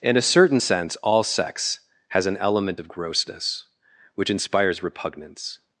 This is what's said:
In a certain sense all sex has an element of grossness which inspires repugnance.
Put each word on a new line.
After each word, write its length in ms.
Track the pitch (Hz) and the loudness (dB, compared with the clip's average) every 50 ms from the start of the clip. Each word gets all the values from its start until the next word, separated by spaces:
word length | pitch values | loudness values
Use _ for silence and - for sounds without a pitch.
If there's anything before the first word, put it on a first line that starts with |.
In 160 | - 120 123 | 2 4 2
a 40 | 123 | 4
certain 400 | - - - 175 185 170 139 123 | 2 4 6 6 6 6 6 2
sense 360 | - - 101 87 87 80 - | 2 2 0 0 0 -4 -8
all 280 | - - 107 110 113 107 | -4 0 2 2 2 2
sex 560 | - - - 85 76 - - - - - - _ _ _ _ _ _ | 2 -2 -2 -2 -4 -6 -6 -6 -6 -6 -8 _ _ _ _ _ _
has 160 | - 95 92 | 0 0 0
an 120 | 98 98 | 0 -2
element 440 | - 98 101 104 104 98 98 90 87 | 0 0 0 2 0 0 -2 -4 -6
of 80 | 80 | -10
grossness 800 | 80 - 90 85 82 80 - - - - - - - - - - _ _ _ _ _ _ _ - _ _ | -12 -10 -8 -8 -4 -4 -4 -4 -4 -10 -6 -6 -6 -6 -6 -12 _ _ _ _ _ _ _ -20 _ _
which 140 | - 98 104 | -4 -2 0
inspires 540 | 104 95 - - - 98 101 95 85 - | 0 -2 -2 0 2 2 2 2 0 -2
repugnance. 760 | 92 85 - - - 80 76 76 76 76 - - - - - _ _ _ _ _ | -4 -8 -8 -6 -8 -8 -8 -8 -18 -18 -16 -14 -14 -14 -14 _ _ _ _ _